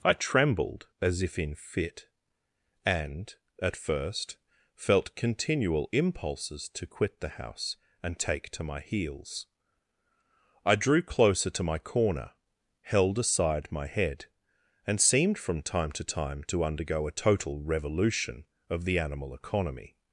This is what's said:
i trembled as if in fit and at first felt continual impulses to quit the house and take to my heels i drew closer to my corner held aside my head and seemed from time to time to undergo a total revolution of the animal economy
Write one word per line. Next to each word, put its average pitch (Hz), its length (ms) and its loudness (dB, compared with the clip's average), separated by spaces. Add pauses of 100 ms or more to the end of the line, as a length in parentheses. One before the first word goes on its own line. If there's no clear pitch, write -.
i 90 100 6
trembled 131 720 2 (120)
as 90 220 2
if 90 160 -2
in 76 160 -2
fit - 540 -6 (760)
and 80 520 -2 (260)
at 90 140 0
first - 640 -4 (360)
felt - 420 2
continual 113 760 0
impulses 80 800 -2
to - 180 -10
quit - 320 -2
the 82 100 -6
house - 460 -10 (260)
and 87 160 -4
take - 320 -2
to - 140 -8
my 73 180 -6
heels 76 640 -6 (1200)
i 104 100 6
drew 143 280 2
closer 101 480 4
to - 120 -4
my 80 140 0
corner 92 540 0 (500)
held 98 380 4
aside 78 520 0
my 73 140 -4
head 76 400 -2 (600)
and 107 120 0
seemed 175 380 4
from 82 240 -4
time 80 300 -2
to - 120 -8
time 73 420 -4
to 85 180 0
undergo 78 420 -2
a 76 120 -6
total 73 460 2
revolution 78 840 -2 (260)
of 87 140 -2
the 90 160 2
animal 71 340 -6
economy 69 640 -4 (160)